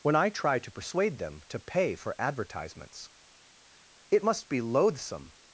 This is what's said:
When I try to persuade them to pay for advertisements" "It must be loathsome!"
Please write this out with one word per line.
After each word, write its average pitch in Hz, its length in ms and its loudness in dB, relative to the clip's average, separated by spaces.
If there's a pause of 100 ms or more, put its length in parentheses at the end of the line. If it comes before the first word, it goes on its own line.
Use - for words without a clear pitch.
When 147 120 4
I 180 160 4
try 143 260 2
to - 140 -6
persuade 175 480 -2
them 78 300 -8
to 120 100 -8
pay 170 340 0
for - 260 -6
advertisements" 98 920 -6 (1000)
"It 202 140 4
must 214 240 0
be 127 140 0
loathsome!" 123 720 0 (200)